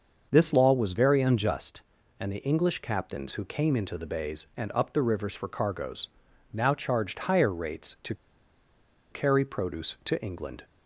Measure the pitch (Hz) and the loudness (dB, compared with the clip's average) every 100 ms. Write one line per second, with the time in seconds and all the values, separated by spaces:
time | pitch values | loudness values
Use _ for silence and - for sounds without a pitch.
0 | _ _ _ 147 165 127 131 131 104 90 | _ _ _ 4 6 6 6 4 0 2
1 | 131 143 131 117 101 67 - - _ _ | 4 4 4 2 2 -2 -6 -8 _ _
2 | _ _ 101 98 135 156 139 - - 101 | _ _ -6 -4 -2 0 0 -2 -4 -4
3 | - 76 67 - 95 - 156 127 98 85 | -4 -8 -6 -6 -6 -2 0 0 -2 -6
4 | 80 80 76 78 - - 107 120 - 156 | -6 -4 -4 -6 -10 -8 -4 -2 0 0
5 | 120 104 101 - 98 - 104 90 67 - | 0 0 -2 -6 -8 -2 -2 -2 -6 -6
6 | - _ _ _ _ 104 127 147 - 120 | -8 _ _ _ _ 0 0 0 -2 -2
7 | 98 - - 190 120 85 80 78 - - | -2 -6 0 2 2 0 -6 -6 -8 -8
8 | - - _ _ _ _ _ _ _ _ | -8 -10 _ _ _ _ _ _ _ _
9 | _ - 143 139 135 - 92 82 - - | _ -2 2 4 2 -2 -4 -4 -6 -6
10 | - 160 107 87 71 62 - _ | -4 -2 -2 -8 -10 -10 -18 _